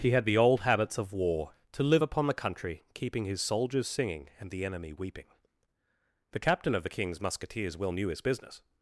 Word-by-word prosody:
He 125 - +4
had 125 -2 +4
the 110 -1 +4
old 120 +3 +7
habits 110 -3 +3
of 105 -3 -4
war, 85 -5 -1 0.2
to 140 - -1
live 155 +3 +6
upon 150 -1 +1
the 140 - +3
country, - - -5
keeping 120 -3 -4
his 95 -1 -3
soldiers 125 +5 +1
singing 80 - -3
and 95 - -12
the 95 0 -6
enemy 85 -5 -6
weeping. 95 +4 -10 1.1
The - - -4
captain - - +2
of - - 0
the - - -4
king's 85 -3 -4
musketeers 95 -7 -4
well 95 -2 -2
knew 95 +3 -2
his - - -4
business. - - -3
105 Hz, 205 wpm, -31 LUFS, 95-125 Hz, 1.1 s, old